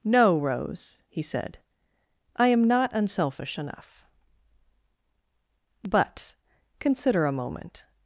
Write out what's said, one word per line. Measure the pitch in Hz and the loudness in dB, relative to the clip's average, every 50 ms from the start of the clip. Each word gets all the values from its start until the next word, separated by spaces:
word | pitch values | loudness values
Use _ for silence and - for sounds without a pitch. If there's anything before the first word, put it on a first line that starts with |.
| _ | _
"No, | 214 233 247 240 202 170 151 | 2 4 6 6 6 4 2
Rose," | 143 135 127 120 - - - - - - - _ _ | 0 0 -2 -2 -4 -6 -8 -10 -12 -14 -16 _ _
he | _ _ 160 | _ _ -8
said, | 151 - - 120 - - - - _ _ _ _ _ _ _ _ _ _ _ _ _ _ _ | -6 -4 -6 -6 -6 -8 -12 -16 _ _ _ _ _ _ _ _ _ _ _ _ _ _ _
"I | - 240 | 2 4
am | 247 247 233 233 | 4 4 4 4
not | 226 247 247 262 - - | 4 4 2 0 0 -2
unselfish | 220 208 190 - - 165 139 - - - - - - | -2 -2 0 0 0 -2 -2 -2 -8 -12 -10 -8 -8
enough." | 147 143 - - - - _ _ _ _ _ _ _ _ _ _ _ _ _ _ _ _ _ _ _ _ _ _ _ _ _ _ _ _ _ _ _ _ _ _ _ _ _ _ - | -10 -10 -12 -14 -18 -20 _ _ _ _ _ _ _ _ _ _ _ _ _ _ _ _ _ _ _ _ _ _ _ _ _ _ _ _ _ _ _ _ _ _ _ _ _ _ -6
"But, | 185 - 202 - - _ - - - - _ _ _ _ _ _ _ _ _ | 0 2 2 2 0 _ -20 -20 -20 -20 _ _ _ _ _ _ _ _ _
consider | - 294 262 - - 262 214 175 156 | 0 0 0 2 2 2 2 2 2
a | 143 | 0
moment. | 139 135 123 123 - - - - - - - _ _ _ _ | 0 -4 -6 -6 -8 -10 -12 -16 -18 -20 -20 _ _ _ _